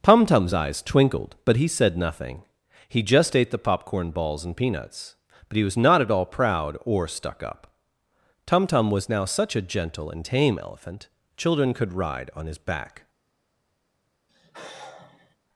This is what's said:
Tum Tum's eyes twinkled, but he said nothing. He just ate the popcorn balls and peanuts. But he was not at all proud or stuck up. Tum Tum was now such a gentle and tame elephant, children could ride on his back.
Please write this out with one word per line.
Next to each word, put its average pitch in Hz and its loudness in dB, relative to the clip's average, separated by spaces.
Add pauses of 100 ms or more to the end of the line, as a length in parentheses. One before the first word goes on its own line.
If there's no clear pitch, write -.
Tum 226 8
Tum's 98 4
eyes 76 -2
twinkled, 135 2
but 117 4
he 156 0
said 95 2
nothing. 73 -6 (440)
He 120 -2
just 131 4
ate 123 2
the 117 -6
popcorn 90 -2
balls 78 -4
and 85 -8
peanuts. 95 -6 (340)
But 104 -2
he 110 2
was 95 -2
not 147 6
at 113 0
all 92 2
proud 82 -2
or 98 0
stuck - -10
up. - -14 (720)
Tum 185 2
Tum 113 2
was 98 0
now 101 0
such - -4
a 110 0
gentle 82 -6
and 80 -10
tame 127 0
elephant, 50 -16 (280)
children 143 0
could 98 -4
ride 71 -6
on 78 -10
his 78 -10
back. - -10 (2500)